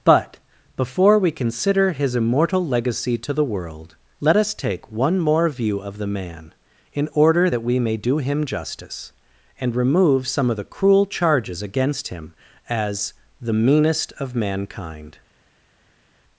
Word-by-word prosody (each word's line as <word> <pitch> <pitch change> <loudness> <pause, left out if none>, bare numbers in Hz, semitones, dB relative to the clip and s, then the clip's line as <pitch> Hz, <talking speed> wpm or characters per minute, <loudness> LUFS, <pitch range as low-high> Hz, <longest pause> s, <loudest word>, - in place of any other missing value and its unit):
But - - +5 0.4
before 185 - +4
we 180 -4 +2
consider 160 +9 +1
his 140 -5 -2
immortal 155 - +2
legacy 120 -2 -1
to 130 +6 -4
the 150 +1 +2
world, 85 - -7 0.2
let 155 +3 +4
us 210 0 +2
take 100 - -5
one 135 +12 +1
more 160 0 +3
view 110 -8 -2
of 100 0 -10
the 105 -1 -5
man, 85 -5 -8 0.4
in 145 +1 -1
order 160 +4 +5
that 120 -9 -1
we 120 +2 +1
may 115 -2 0
do 125 +6 0
him 145 +1 -1
justice, 135 - -8 0.5
and 125 -2 -2
remove 135 +1 +3
some 130 -1 +1
of 115 - -1
the 100 - -5
cruel 195 - +3
charges 150 - 0
against 130 +7 -2
him 80 -3 -12 0.4
as 105 -3 -2 0.3
"the 115 -2 -3
meanest 150 +8 +3
of 130 -3 -6
mankind." 95 -7 -6
125 Hz, 150 wpm, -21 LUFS, 105-155 Hz, 0.5 s, But